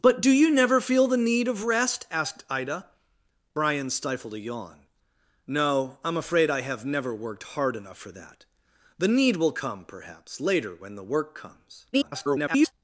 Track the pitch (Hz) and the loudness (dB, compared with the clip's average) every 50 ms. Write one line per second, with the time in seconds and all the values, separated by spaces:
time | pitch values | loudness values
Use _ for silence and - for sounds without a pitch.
0 | - 254 247 247 226 262 262 269 311 320 302 269 254 233 262 254 - - 254 262 | 6 6 4 6 4 4 6 6 6 6 6 4 4 4 4 2 2 4 4 4
1 | 262 247 254 247 233 233 233 240 240 247 240 196 214 233 226 226 247 247 - - | 4 4 4 2 2 2 2 2 2 0 -2 -2 -2 0 2 2 0 0 -2 -6
2 | - _ 170 160 151 - - - - _ 135 131 131 131 151 185 190 _ _ _ | -8 _ -4 -4 -4 -4 -6 -12 -8 _ -4 -4 -4 -4 -6 -8 -10 _ _ _
3 | _ _ _ _ _ _ _ _ _ _ _ 151 151 151 147 143 135 131 - - | _ _ _ _ _ _ _ _ _ _ _ 0 0 0 0 0 -4 -4 -6 -6
4 | - 139 131 123 - 113 107 107 104 117 120 117 98 85 78 76 73 _ _ _ | -4 -4 -6 -4 -6 -10 -10 -8 -8 -8 -8 -8 -10 -12 -16 -20 _ _ _ _
5 | _ _ _ _ _ _ _ _ _ - 139 147 147 147 143 135 135 131 127 _ | _ _ _ _ _ _ _ _ _ -4 -2 0 2 2 2 2 0 -2 -8 _
6 | - 170 165 165 - - 170 170 160 151 143 131 127 135 131 110 113 139 143 143 | -6 -4 -2 -2 -2 2 4 4 4 4 2 -2 -2 -4 -6 -6 -4 -4 -4 -2
7 | 127 131 113 104 113 113 104 98 - - - 151 139 131 120 110 98 95 90 - | -2 -4 -6 -6 -8 -10 -10 -10 -14 -10 -4 -2 -2 0 -2 -4 -10 -14 -18 -16
8 | - 98 87 92 82 - - _ - _ _ _ _ _ _ _ _ _ _ - | -16 -16 -16 -16 -18 -18 -20 _ -20 _ _ _ _ _ _ _ _ _ _ -2
9 | 170 202 233 262 269 254 214 165 165 156 135 - - 127 104 95 90 - 98 92 | 0 2 4 4 4 4 4 4 2 0 0 -2 -6 -6 -8 -8 -12 -16 -16 -16
10 | 82 87 82 82 _ - - - 135 190 196 165 113 101 87 82 95 98 104 101 | -14 -16 -18 -18 _ -18 -12 -4 -2 0 0 0 0 -4 -10 -12 -14 -14 -12 -14
11 | 95 101 131 156 147 - _ - - 92 - _ _ _ - - _ _ - 269 | -8 -4 -4 -4 -4 -4 _ -16 -18 -18 -18 _ _ _ -20 -20 _ _ -2 -2
12 | 277 - - - - - 277 285 - - 277 277 311 - _ _ | -2 -2 -8 -6 -2 -2 0 0 0 0 4 2 2 2 _ _